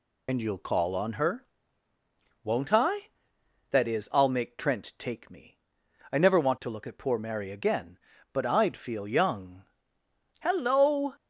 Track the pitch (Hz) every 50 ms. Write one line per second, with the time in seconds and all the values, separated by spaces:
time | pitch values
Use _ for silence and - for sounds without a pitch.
0 | _ _ _ _ _ - 131 123 110 107 98 92 _ - 113 92 85 90 95 92
1 | 104 113 107 131 147 170 214 254 _ _ _ _ _ _ _ _ _ _ _ _
2 | _ _ _ _ _ _ _ _ _ 107 117 123 139 - 208 220 254 339 415 415
3 | - _ _ _ _ _ _ _ _ _ _ _ _ _ - 135 117 113 113 107
4 | 104 - - 143 139 131 131 127 120 - _ - - 151 127 101 - - - _
5 | - 127 117 - - - 90 78 - - _ _ _ _ _ _ _ _ _ _
6 | - - - 143 170 190 185 175 143 131 127 - - 127 110 107 - 123 - -
7 | - 135 123 110 107 110 110 107 101 95 101 101 - 208 208 127 87 85 90 _
8 | _ _ - - _ _ _ 135 120 120 139 202 226 175 135 - - 127 113 104
9 | 101 104 113 151 185 185 123 98 92 90 90 95 95 _ _ _ _ _ _ _
10 | _ _ _ _ _ _ _ _ - 320 392 349 247 240 262 277 277 294 294 285
11 | 285 277 - _ _